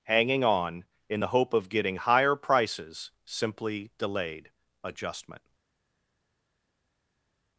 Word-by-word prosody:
Hanging 115 +4 +4
on 85 -4 +1 0.2
in 105 0 -2
the 100 - -1
hope 125 0 +2
of 110 -5 +1
getting 100 -2 0
higher 125 +8 +5
prices 110 - 0
simply 110 -1 -5
delayed 85 -6 -5 0.3
adjustment. - - -10
110 Hz, 95 wpm, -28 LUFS, 95-120 Hz, 0.3 s, higher